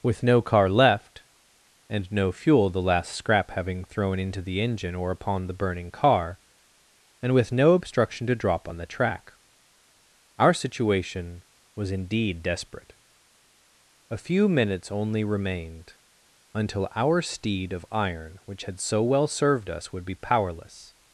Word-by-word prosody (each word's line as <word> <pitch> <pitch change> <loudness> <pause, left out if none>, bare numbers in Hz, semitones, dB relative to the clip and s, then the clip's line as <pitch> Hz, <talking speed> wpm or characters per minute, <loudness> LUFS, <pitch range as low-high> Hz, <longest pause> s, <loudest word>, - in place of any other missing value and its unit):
With 120 -1 -1
no 120 -1 +6
car 105 -3 +4
left, 110 +2 +4 0.6
and 100 -3 -5
no 100 -3 +1
fuel, 100 - +4
the 95 +1 -2
last 90 -1 +1
scrap - - +1
having 95 0 -6
thrown 95 -1 -2
into 95 +1 -5
the 95 +1 -4
engine 105 -6 -3
or 90 0 -4
upon 95 +1 -4
the 95 - -7
burning 90 -2 -5
car, 85 +3 +2 0.8
and 125 +1 +1
with 120 -5 +4
no 140 +8 +7
obstruction 125 -9 -1
to 125 +1 +1
drop 85 -7 -1
on 85 0 -10
the 85 0 -11
track, - - -3 1.1
our 175 +4 +7
situation 95 - -3 0.3
was 100 -3 -5
indeed 95 -1 -3
desperate. 85 0 -6 1.2
A - - -6
few 200 +5 +2
minutes 100 - 0
only 110 +1 -2
remained 90 -5 -5 0.6
until 105 -3 -3
our 165 +5 +3
steed 95 - -4
of 90 -2 -8
iron 95 -4 -4
which 100 0 -11
had 95 -2 -11
so 110 +3 0
well 135 +5 +3
served 145 -6 +1
us - - -9
would 90 -1 -10
be 95 - -7
powerless. 90 -7 -3
100 Hz, 150 wpm, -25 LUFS, 90-115 Hz, 1.2 s, no